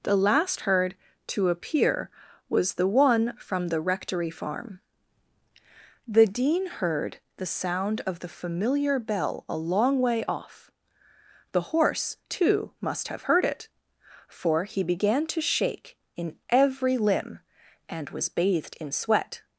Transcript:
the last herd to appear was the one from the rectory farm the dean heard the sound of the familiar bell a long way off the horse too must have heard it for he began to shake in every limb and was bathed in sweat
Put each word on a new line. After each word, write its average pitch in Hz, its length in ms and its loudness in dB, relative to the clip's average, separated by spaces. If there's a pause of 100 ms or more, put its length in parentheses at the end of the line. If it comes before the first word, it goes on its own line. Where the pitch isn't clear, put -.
the 202 120 2
last 214 460 2
herd 185 340 0 (320)
to 190 220 0
appear 175 600 0 (400)
was 185 240 2
the 185 140 0
one 233 500 4
from 180 300 -4
the 160 120 0
rectory 175 500 -2
farm - 500 -8 (1300)
the 226 180 8
dean 277 420 0
heard 160 520 -4 (180)
the 185 80 -6
sound 190 560 -4
of 175 180 -4
the - 80 -10
familiar 262 720 -2
bell 202 480 -2
a - 80 -4
long 196 440 0
way 240 260 0
off - 460 -8 (800)
the 175 100 2
horse - 560 0 (120)
too - 420 0 (100)
must - 280 -4
have - 140 -8
heard 339 220 2
it - 240 -6 (580)
for 160 360 0
he 196 200 -2
began 208 440 2
to 311 140 -4
shake - 560 -4 (180)
in 170 220 -6 (120)
every 262 480 4
limb 196 420 0 (480)
and 160 220 -6
was - 200 -6
bathed 180 500 0
in 147 120 -6
sweat - 500 0 (160)